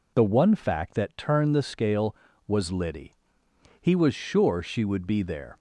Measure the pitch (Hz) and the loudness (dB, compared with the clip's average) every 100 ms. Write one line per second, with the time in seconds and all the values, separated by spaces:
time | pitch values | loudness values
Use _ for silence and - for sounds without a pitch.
0 | _ - 107 113 190 214 - 80 - - | _ 2 4 4 4 2 0 -4 -4 -4
1 | - - - 151 151 147 135 - 110 104 | -4 -6 -2 0 2 0 -2 -4 -2 0
2 | 107 - _ _ - 104 85 92 85 78 | -2 -6 _ _ -2 -2 -2 -4 -6 -8
3 | 69 _ _ _ _ _ _ _ 170 180 | -18 _ _ _ _ _ _ _ 0 4
4 | 156 - - 190 180 87 - - 104 98 | 2 0 -2 2 2 0 -6 -4 -2 -2
5 | 90 104 87 76 62 - | -2 -2 -2 -8 -12 -18